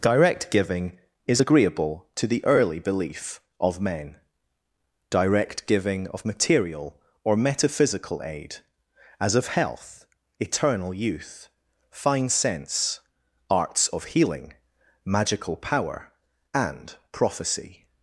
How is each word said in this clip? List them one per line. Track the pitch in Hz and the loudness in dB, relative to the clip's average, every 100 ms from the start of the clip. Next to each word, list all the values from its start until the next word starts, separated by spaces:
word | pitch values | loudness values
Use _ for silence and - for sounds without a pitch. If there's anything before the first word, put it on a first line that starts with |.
Direct | - 127 175 - - | 4 6 4 4 0
giving | 104 90 90 90 - _ _ - | 2 2 -2 -4 -8 _ _ 0
is | 120 | 2
agreeable | 131 151 98 87 78 80 _ - | 6 6 6 2 -4 -4 _ -6
to | 113 | -2
the | 120 - | 0 2
early | 143 104 82 | 4 2 0
belief | 98 98 82 78 - - _ _ | -2 -2 -4 -8 -14 -14 _ _
of | 90 87 | -2 0
men; | 98 82 73 76 _ _ _ _ _ _ _ _ _ | -4 -4 -10 -16 _ _ _ _ _ _ _ _ _
direct | 92 95 104 - - - | 2 4 2 0 -8 0
giving | 104 98 98 92 | 2 2 -4 -6
of | - 110 | -6 -6
material | - - 160 87 78 73 _ _ _ | -4 2 2 2 -6 -12 _ _ _
or | 110 107 | 0 2
metaphysical | 135 139 143 - 147 95 - 78 | 2 2 0 0 -2 -2 -6 -8
aid, | 78 76 76 - _ _ _ _ - _ | -8 -10 -12 -18 _ _ _ _ -20 _
as | 104 117 | 2 2
of | - | 0
health, | - 104 58 - - _ _ _ _ | -2 -2 -6 -16 -20 _ _ _ _
eternal | 113 - 151 110 90 92 | -6 0 0 0 -4 -4
youth, | 113 78 - - - _ _ _ _ | -4 -4 -10 -20 -20 _ _ _ _
fine | - 143 139 127 | -2 0 0 0
sense, | - 127 80 69 - - - _ _ _ _ _ | 0 0 -4 -6 -6 -4 -8 _ _ _ _ _
arts | 92 82 - - | 0 0 -2 -2
of | - - | -4 -2
healing, | 165 131 69 - - _ _ _ _ - | 0 2 0 -10 -20 _ _ _ _ -2
magical | 101 107 104 - 80 | 0 0 -2 -6 -8
power, | - 143 85 - - _ _ _ _ 139 | -2 -2 -2 -8 -16 _ _ _ _ -2
and | 98 62 - - _ | -2 -6 -18 -20 _
prophecy. | - 113 - 92 - 87 92 _ _ | 0 0 0 -6 -6 -8 -20 _ _